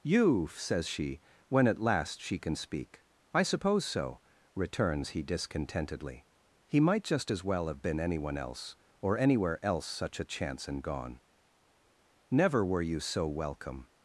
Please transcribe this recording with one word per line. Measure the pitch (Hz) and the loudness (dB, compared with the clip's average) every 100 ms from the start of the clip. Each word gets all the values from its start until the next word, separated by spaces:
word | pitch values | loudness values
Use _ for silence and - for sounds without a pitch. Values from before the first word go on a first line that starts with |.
"You!" | 147 220 214 110 76 | 4 6 6 6 2
says | - - 95 80 | -6 -2 0 0
she, | - 73 67 _ _ _ | -4 -4 -4 _ _ _
when | 135 123 | 4 6
at | 98 | 4
last | 113 92 76 - | 2 2 0 -8
she | - 92 | -6 -4
can | - | -2
speak. | 95 - 73 - - _ _ _ | -4 -4 -8 -8 -16 _ _ _
"I | 160 | -2
suppose | 185 180 196 202 | 0 0 2 0
so," | - 95 67 - _ _ _ | 0 -4 -4 -8 _ _ _
returns | - 87 - 98 73 69 | -4 -4 0 0 2 -2
he | 85 | -6
discontentedly. | 71 87 - 82 71 87 76 73 73 65 _ _ _ _ _ | -4 -4 -4 -6 -4 -4 -4 -6 -10 -14 _ _ _ _ _
He | 147 | 4
might | 160 214 | 4 2
just | - 147 - | 0 -4 -2
as | 98 | -2
well | 95 92 80 | 0 -2 -2
have | 71 | -2
been | 87 78 | -2 0
anyone | 87 80 73 71 | 0 -2 -2 -4
else, | 64 62 - - _ _ | -6 -10 -14 -16 _ _
or | 98 110 | -2 4
anywhere | 135 127 90 80 | 4 4 2 0
else | 101 85 - | 0 -2 -4
such | - - - | -6 -6 -6
a | 82 | -8
chance | - 80 65 - | -4 -4 -6 -6
and | 71 | -6
gone! | 80 69 62 62 _ _ _ _ _ _ _ _ _ _ _ | -4 -6 -6 -12 _ _ _ _ _ _ _ _ _ _ _
"Never | 131 185 135 92 | 2 4 4 2
were | 90 | 2
you | 82 80 | 0 -2
so | - 101 78 | -2 -2 -2
welcome!" | 73 76 71 71 67 64 _ | -2 -6 -6 -10 -10 -14 _